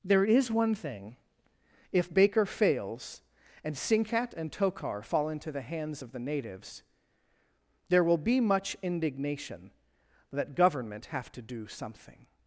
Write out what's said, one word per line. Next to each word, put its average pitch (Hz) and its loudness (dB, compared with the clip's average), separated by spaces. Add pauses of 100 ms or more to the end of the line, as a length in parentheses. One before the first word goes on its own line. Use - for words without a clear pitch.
There 190 6
is 233 6
one 220 2
thing, 117 -6 (720)
if 175 0
Baker 202 6
fails 123 0 (420)
and 156 -4
Sinkat 226 0
and 160 -6
Tokar 139 -2
fall 156 0
into 156 -6
the 135 -4
hands 151 -6
of 120 -12
the 127 -8
natives, 120 -6 (1040)
there 180 6
will 170 4
be 226 2
much 196 0
indignation 143 -4 (600)
that 139 -4
government 131 2
have - -8
to 123 -12
do 110 -10
something. - -14 (180)